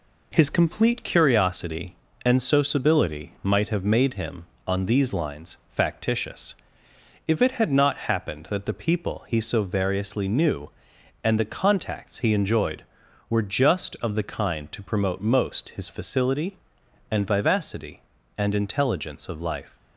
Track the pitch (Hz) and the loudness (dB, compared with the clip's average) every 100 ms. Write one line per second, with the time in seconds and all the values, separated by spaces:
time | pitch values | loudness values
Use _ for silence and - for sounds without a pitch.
0 | _ _ _ - 147 - 170 - 226 233 | _ _ _ 2 4 4 2 4 0 0
1 | - 175 151 113 92 - 85 80 85 - | 0 2 4 4 2 0 -6 -6 -8 -14
2 | _ _ 123 127 - 147 139 139 135 160 | _ _ 2 2 4 2 2 0 2 4
3 | 90 76 - - 95 101 104 107 95 110 | 2 -2 -10 -6 0 2 2 0 2 2
4 | 135 101 80 82 85 _ - 92 95 127 | 2 -2 -8 -8 -16 _ -2 0 2 2
5 | 131 92 76 73 82 - _ - 85 - | 2 -2 -4 -6 -14 -16 _ -2 -2 -2
6 | - 123 - - - - _ _ _ - | -4 -4 -4 -8 -10 -12 _ _ _ -20
7 | - - - 160 254 - 202 139 139 - | -20 -12 -4 2 2 2 2 4 2 0
8 | - 95 - 76 76 101 104 101 - 170 | -2 -2 -2 -10 -6 -4 -4 -4 -2 0
9 | - 76 - 113 - 117 98 95 95 98 | -2 -6 -2 -2 0 0 0 0 0 0
10 | 101 104 98 117 165 76 71 _ _ _ | -2 -2 0 2 0 0 -8 _ _ _
11 | - _ 113 110 110 - 196 196 - 78 | -20 _ 0 0 0 0 0 0 -2 -10
12 | - - 113 104 98 113 87 78 - _ | -10 -2 0 2 2 2 0 -4 -14 _
13 | _ - _ 113 101 - 135 180 - - | _ -20 _ -2 0 2 2 2 -2 -4
14 | 113 104 104 - 101 80 73 - - 107 | -2 -2 -4 -2 -2 -2 -6 -12 -4 0
15 | 98 - 107 127 80 - - - 95 - | 0 0 2 2 2 -6 -10 -8 -6 -4
16 | - 131 127 135 175 - _ _ _ _ | -2 0 0 0 -4 -8 _ _ _ _
17 | _ 107 101 101 123 190 - 78 76 78 | _ -2 2 2 2 0 -2 -6 -10 -16
18 | _ _ _ - 104 104 101 - 139 87 | _ _ _ -2 0 0 0 0 0 -2
19 | 78 73 - 80 82 73 - _ _ | -4 -8 -8 -4 -4 -4 -8 _ _